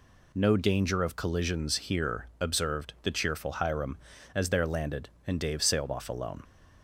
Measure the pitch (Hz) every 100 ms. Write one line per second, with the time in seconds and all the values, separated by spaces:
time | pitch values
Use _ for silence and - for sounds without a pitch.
0 | - - - 92 101 107 98 95 90 92
1 | 85 - 90 87 87 85 76 - - 92
2 | 76 57 - - 87 - 82 76 - -
3 | 98 80 85 76 69 - 82 76 69 -
4 | - - - 98 90 92 80 80 76 71
5 | - - - 90 78 76 - 82 69 64
6 | - 62 58 50 - - - -